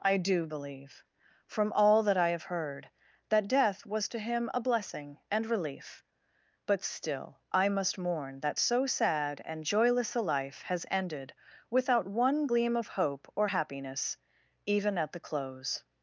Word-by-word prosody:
I 195 0 +5
do 180 -3 +1
believe, 140 -2 -10 0.4
from 210 -1 0
all 210 +1 +7
that 200 -3 +3
I 175 -1 +4
have 170 -1 -3
heard, 155 -6 -5 0.4
that 215 -2 +4
death 215 -6 +3
was 210 0 -1
to 235 - -6
him 235 +2 -1
a 250 - 0
blessing 205 - -2
and 215 +2 +1
relief; 185 -12 -4 0.6
but - - +1
still - - -5
I 190 +2 +4
must 195 -1 0
mourn 155 -7 -3
that 150 +1 -1
so 250 +3 +3
sad 150 - +1
and 160 -1 -7
joyless 235 +6 +3
a 235 - +2
life 140 -7 -2
has 180 -1 -3
ended 165 -8 -3 0.4
without 250 -4 +3
one 260 +8 +2
gleam 235 -2 +2
of 235 - -2
hope 140 -7 -2
or 210 0 +2
happiness, 140 -8 -2 0.5
even 205 -1 +1
at 155 -2 -1
the 175 - -9
close. 135 -2 -4
195 Hz, 160 wpm, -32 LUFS, 150-225 Hz, 0.6 s, all